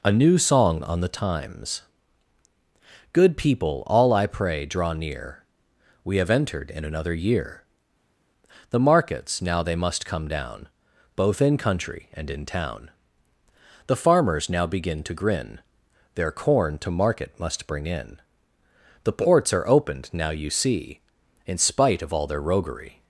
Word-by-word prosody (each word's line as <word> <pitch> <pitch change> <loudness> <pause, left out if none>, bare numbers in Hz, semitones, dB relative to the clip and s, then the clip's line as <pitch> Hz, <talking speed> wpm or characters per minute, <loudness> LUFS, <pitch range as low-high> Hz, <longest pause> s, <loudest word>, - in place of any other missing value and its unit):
A 100 - +4
NEW 155 - +6
SONG 115 - +5
ON 85 +4 -4
THE 90 - -1
TIMES. 90 -3 -5 1.3
Good 175 -1 +6
people 135 -6 0
all 120 +3 +5
I 100 0 +3
pray 90 -8 -3
draw 85 +2 -2
near, 80 -4 -9 0.6
We 95 +2 -2
have 95 +3 +1
entered 115 - 0
in 80 0 -10
another 80 +3 -5
year, 100 +7 -2 1.1
The 120 - +1
markets 150 +5 +3
now 85 -1 -1
they 85 - -2
must 90 +1 -2
come 80 -1 -6
down, 75 -4 -8 0.5
Both 105 +9 +1
in 145 +1 +5
country 95 -9 -4
and 80 -2 -11
in 70 +1 -8
town; - - -7 1.0
The - - +1
farmers 170 - +3
now 85 -1 0
begin 85 -3 -5
to - - -7
grin, - - -3 0.6
Their - - -2
corn 75 -1 +1
to 100 - -6
market 100 +6 -1
must - - -5
bring 75 0 -7
in, 85 -2 -8 0.8
The - - 0
ports - - +4
are - - 0
opened 65 -2 +2
now 80 -3 -3
you 75 -1 -7
see, - - -1 0.5
In - - -6
spite - - +4
of - - -9
all 75 - -1
their 75 0 -5
roguery. 85 -6 -3
85 Hz, 150 wpm, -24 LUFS, 80-110 Hz, 1.3 s, NEW